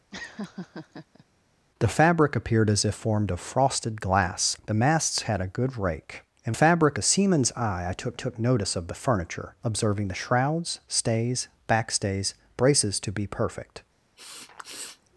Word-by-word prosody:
The - - +3
fabric 155 -3 +4
appeared 110 -2 +1
as 105 -1 +3
if 105 -2 -1
formed 105 -2 -2
of 90 -1 -4
frosted 120 -3 -1
glass. 95 -2 +1
The 105 - -3
masts 150 +8 +2
had 105 -4 -3
a 95 - -5
good 125 +6 -4
rake, 90 -6 -6 0.2
and 115 -1 -3
fabric 155 +4 +4
a - - -4
seaman's 185 -10 +4
eye 100 -8 -4
I - - -4
took - - -8
took - - -8
notice 115 -4 0
of 90 -3 -6
the - - -9
furniture, - - -4
observing 105 -2 -1
the 90 - -7
shrouds, 145 - -1
stays, 120 +1 0 0.2
backstays, 100 -3 0 0.2
braces 125 -6 +4
to 110 - -6
be 105 +1 -5
perfect. - - -7
115 Hz, 140 wpm, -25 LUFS, 100-130 Hz, 0.2 s, fabric